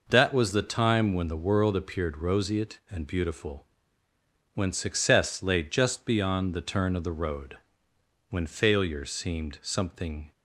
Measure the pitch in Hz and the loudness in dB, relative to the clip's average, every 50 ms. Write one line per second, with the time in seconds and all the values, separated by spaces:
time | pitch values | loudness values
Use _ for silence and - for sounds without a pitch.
0 | _ - - 120 139 - 139 131 117 98 98 104 95 - - - 117 113 113 113 | _ 6 6 6 6 6 4 2 2 2 2 0 0 0 -2 2 2 4 4 4
1 | 110 104 92 90 85 80 82 80 82 95 104 104 107 107 98 92 85 - - 98 | 2 2 0 0 -2 -2 -4 -2 0 2 2 4 4 2 2 0 -4 -4 -4 -4
2 | 90 82 73 73 82 87 95 104 98 92 107 107 110 107 - - _ _ 98 87 | -4 -4 -4 -4 -2 0 0 0 0 0 -2 -4 -4 -6 -10 -20 _ _ -8 -8
3 | 78 - - 90 87 85 80 - - 76 71 73 _ _ _ _ _ _ _ _ | -8 -4 -2 -2 -2 -2 -4 -6 -10 -10 -10 -12 _ _ _ _ _ _ _ _
4 | _ _ _ _ _ _ _ _ _ _ _ - 101 92 87 - - 101 - - | _ _ _ _ _ _ _ _ _ _ _ -2 -2 -2 -2 -4 -6 -4 -4 -2
5 | - - 131 104 85 - - - 95 95 92 87 78 76 - 135 127 123 - - | 4 6 6 6 4 2 -6 -4 0 2 2 2 0 0 0 0 0 0 0 -4
6 | _ - 117 104 95 95 95 95 95 95 85 87 80 - - 101 92 92 90 90 | _ 0 0 0 2 0 0 0 0 -2 -4 -4 -6 -4 -2 0 0 2 0 -2
7 | 80 87 80 78 82 78 73 71 69 69 - - _ _ _ _ _ _ _ _ | -2 -4 -4 -4 -4 -4 -4 -6 -8 -14 -18 -20 _ _ _ _ _ _ _ _
8 | _ _ _ _ _ _ - 90 82 78 - - 113 107 104 101 95 85 76 71 | _ _ _ _ _ _ -4 -4 -4 -4 -2 2 4 4 4 4 2 -2 -4 -6
9 | 69 - - - - 92 85 80 78 76 - - - - - 107 98 87 - - | -8 -8 -10 -6 -6 -4 -4 -4 -6 -8 -10 -12 -10 -6 -4 -2 -4 -4 -6 -8
10 | 90 80 78 76 76 76 _ _ | -8 -8 -8 -8 -12 -14 _ _